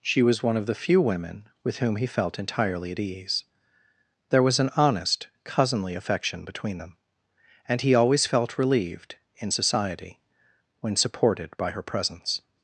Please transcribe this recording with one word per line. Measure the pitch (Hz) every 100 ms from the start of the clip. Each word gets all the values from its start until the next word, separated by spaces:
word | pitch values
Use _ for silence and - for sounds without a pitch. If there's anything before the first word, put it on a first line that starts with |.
She | - 135
was | 120 120
one | 120 113
of |
the | 104
few | 107 - 185
women | 135 90 85 95 - _
with | 120 -
whom | 117 107
he | 127
felt | - 90 -
entirely | 98 - 104 90 87
at | 92
ease. | 101 92 95 - - _ _ _ _ _ _ _ _
There | 131
was | 131 127
an | 131
honest, | - 147 101 82 - - _
cousinly | - - 127 120 92
affection | 90 - 98 - 87
between | 90 - 110 90
them; | 82 _ _ _ _ _ _ _ -
and | 120
he | 135
always | 123 120 143
felt | - 123 120 -
relieved, | 131 131 85 87 - - _ _
in | 104
society, | - - 113 101 85 87 - _ _ _ _ _ _
when | 113 98
supported | - - 120 92 80 -
by | 90
her | 85
presence. | - 101 92 85 - - _ _